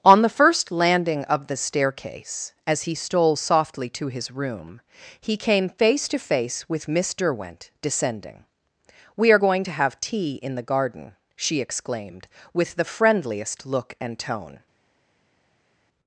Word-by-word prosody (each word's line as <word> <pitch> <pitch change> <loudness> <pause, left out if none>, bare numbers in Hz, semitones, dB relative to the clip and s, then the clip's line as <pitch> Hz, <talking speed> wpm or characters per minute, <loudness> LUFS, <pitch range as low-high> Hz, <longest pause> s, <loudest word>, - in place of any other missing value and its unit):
On 195 +3 +11
the 230 - +5
first 305 - +5
landing 170 -4 +2
of 150 0 0
the 140 0 -5
staircase, 135 +1 -3
as 155 -1 0
he 165 -1 -4
stole 160 0 +2
softly 150 -4 +1
to 145 - -6
his 125 -2 -7
room, 120 - -8 0.4
he 220 -1 -3
came 200 -4 +2
face 230 +9 +3
to 295 - -2
face 120 - -2
with 160 -2 -5
Miss 175 +4 0
Derwent, 115 - -4
descending. 120 -8 -3 0.7
"We 225 +2 +6
are 210 - +10
going 190 -2 +4
to 190 - -7
have 140 -6 0
tea 175 - -3
in 135 0 -6
the 120 0 -8
garden," 130 - -3 0.2
she - - -1
exclaimed, 100 -6 -7 0.3
with 175 -1 -1
the 170 - 0
friendliest 160 - +1
look 130 -2 -4
and 120 -2 -8
tone. - - -7
150 Hz, 150 wpm, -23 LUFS, 125-185 Hz, 0.7 s, On